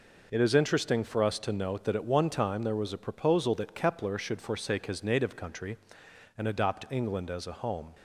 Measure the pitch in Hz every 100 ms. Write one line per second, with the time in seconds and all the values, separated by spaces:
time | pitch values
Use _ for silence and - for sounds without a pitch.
0 | - - - 113 120 139 151 156 - 117
1 | 107 117 107 - - 101 95 101 - 104
2 | 110 139 160 147 104 101 113 107 101 98
3 | - - 151 170 127 107 104 - 170 170
4 | 101 104 - 104 - - - 101 - 92
5 | 104 127 117 - 87 - 92 113 - -
6 | - - - - 110 104 98 - - 131
7 | 117 95 87 87 90 85 120 90 80 82